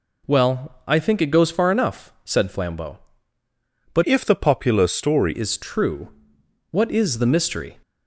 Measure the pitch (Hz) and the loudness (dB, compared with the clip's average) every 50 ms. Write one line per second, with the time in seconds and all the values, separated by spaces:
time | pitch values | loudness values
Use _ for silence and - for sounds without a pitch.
0 | _ _ _ _ _ - 143 135 123 127 131 123 135 - - - _ - 147 160 | _ _ _ _ _ 0 2 2 4 2 0 -2 -8 -14 -16 -16 _ 0 0 0
1 | - - 214 202 165 143 147 165 170 160 - - 180 180 190 240 247 127 87 - | 2 0 0 0 0 2 4 4 4 4 2 0 0 2 2 0 0 -2 -4 -8
2 | - - _ _ _ - - 120 101 87 - 98 90 87 82 80 80 73 67 - | -20 -20 _ _ _ -2 -2 -2 -2 -2 -4 -6 -6 -4 -6 -8 -10 -12 -12 -16
3 | - _ _ _ _ _ _ _ _ _ _ _ _ _ _ _ _ _ _ 165 | -20 _ _ _ _ _ _ _ _ _ _ _ _ _ _ _ _ _ _ 0
4 | 170 - 262 262 - - 196 - - 156 131 - - 127 113 101 92 90 - - | 2 2 0 0 2 0 0 2 4 0 0 2 0 0 4 4 2 2 0 -4
5 | - 147 156 143 101 82 - - 113 104 - - - - - 220 196 107 76 71 | -2 0 2 2 0 0 -2 -4 -6 -6 -6 -10 -10 -8 -4 -2 -2 -2 -2 -6
6 | 71 - - - _ _ _ _ _ _ _ _ _ _ - 175 226 220 - 220 | -12 -16 -18 -20 _ _ _ _ _ _ _ _ _ _ -2 -2 -2 0 0 -2
7 | 220 170 117 110 120 120 - 147 - - - 82 69 - - - _ _ _ _ | 0 0 0 0 2 2 2 2 0 -2 -6 -8 -10 -10 -16 -20 _ _ _ _
8 | _ | _